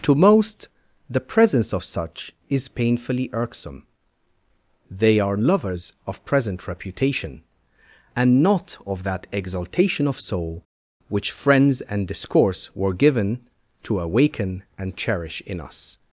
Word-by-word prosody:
To 145 - +5
most, 210 +6 +5 0.4
the - - 0
presence 220 - +3
of - - -2
such - - -4 0.2
is 135 -2 0
painfully 120 +1 -1
irksome; 115 +1 -5 1.1
they 110 +3 +4
are 100 -1 0
lovers 95 - 0
of - - -9
present 105 -10 -1
reputation, 95 +9 -3 0.7
and 125 +2 +5
not 190 +2 +2
of 95 -2 -5
that 95 -1 -5
exaltation 100 - 0
of 135 - -3
soul 85 -4 -4 0.4
which 100 0 -1
friends 140 -1 +4
and 100 -2 -4
discourse - - +1
were 95 0 -1
given 115 0 +3 0.4
to 105 -4 -2
awaken 95 - 0
and 95 -1 -8
cherish 85 -7 -3
in 90 -4 -7
us. 65 - -7
110 Hz, 125 wpm, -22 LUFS, 95-135 Hz, 1.1 s, To